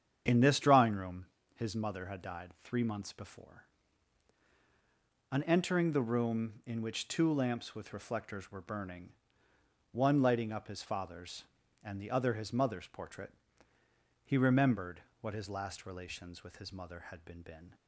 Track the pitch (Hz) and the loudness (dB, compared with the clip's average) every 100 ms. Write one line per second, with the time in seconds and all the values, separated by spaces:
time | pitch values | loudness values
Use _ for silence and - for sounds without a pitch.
0 | _ _ - 120 135 135 143 139 117 101 | _ _ 4 6 6 6 8 8 8 2
1 | 92 90 92 _ _ _ 117 110 107 92 | -4 -8 -12 _ _ _ -4 -2 -4 -4
2 | 92 98 92 90 90 - - 123 117 104 | -6 -8 -8 -10 -12 -18 -2 0 0 -2
3 | 101 - 101 - - 85 _ _ _ _ | -8 -12 -14 -14 -20 -20 _ _ _ _
4 | _ _ _ _ _ _ _ _ _ _ | _ _ _ _ _ _ _ _ _ _
5 | _ _ _ 135 156 175 175 180 170 143 | _ _ _ -2 2 2 4 2 2 2
6 | 113 120 117 113 113 104 - 113 113 110 | 2 2 2 0 -4 -8 -8 -6 -4 -6
7 | - - 165 147 123 120 - 110 - 104 | -6 0 2 2 0 -2 -8 -12 -12 -12
8 | - 113 - 101 92 101 90 107 92 90 | -4 -6 -4 -10 -10 -14 -8 -6 -6 -10
9 | 92 _ _ _ _ _ _ _ _ 110 | -16 _ _ _ _ _ _ _ _ 2
10 | 135 143 127 117 113 107 - 101 - 101 | 4 6 4 2 -2 -6 -8 -12 -6 -4
11 | 90 85 90 - - _ _ _ 104 98 | -4 -12 -14 -16 -16 _ _ _ -10 -8
12 | 107 127 127 110 107 120 131 92 - - | -2 0 0 -2 -4 0 0 -2 -10 -12
13 | 85 - 98 _ _ _ _ _ _ _ | -12 -12 -14 _ _ _ _ _ _ _
14 | _ _ _ 139 127 131 139 101 87 87 | _ _ _ 4 6 6 6 4 -2 -12
15 | - _ 110 107 101 98 98 - 98 90 | -20 _ -6 -6 -6 -6 -6 -8 -12 -12
16 | 90 - 90 87 90 - 98 92 87 85 | -10 -12 -12 -14 -16 -16 -14 -12 -12 -12
17 | - 90 82 87 82 80 90 101 | -14 -16 -14 -16 -14 -16 -18 -20